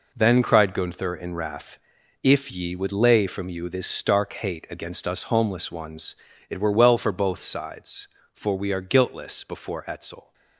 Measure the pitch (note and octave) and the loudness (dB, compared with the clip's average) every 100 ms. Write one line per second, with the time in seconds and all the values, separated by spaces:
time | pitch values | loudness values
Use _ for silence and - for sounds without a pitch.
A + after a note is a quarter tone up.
0 | _ - A2 B2 A#2+ A2 G2+ F#2+ F2+ F2 | _ 2 4 6 6 6 6 0 -4 -2
1 | F#2 E2+ F2 E2+ D#2+ D2 - - _ _ | -4 -4 -6 -6 -6 -8 -14 -20 _ _
2 | _ _ C3 C#3 - F#2 F2 F2+ F#2+ G2 | _ _ 4 4 2 -6 -6 -4 -4 2
3 | A#2+ A#2 G2 - F2+ E2+ F2 F#2 - - | 6 6 4 -4 -8 -6 -6 -4 -4 -2
4 | - G2+ G2+ - G2+ E2+ - E2 E2+ F2 | 2 2 0 -4 -6 -6 -10 -10 -8 -6
5 | F2+ F2+ - A2+ A2 F2+ - E2+ D#2+ D#2 | -4 -4 0 2 2 -2 -6 -8 -10 -6
6 | - - _ _ _ F#2 G#2 G#2 A#2+ A#2 | -6 -6 _ _ _ -4 0 6 6 6
7 | A2 F#2+ G2 F2 - D#2+ D#2 - - - | 0 0 -2 -2 -6 -6 -10 -10 -10 -10
8 | - _ _ _ G#2 F#2+ G2+ F#2+ F#2 C3 | -12 _ _ _ -4 -2 -2 -4 2 2
9 | B2 D#2+ D2 - - E2+ - E2 - D#2+ | 2 -2 -6 -6 -6 -10 -8 -8 -8 -6
10 | - - _ _ _ | -6 -8 _ _ _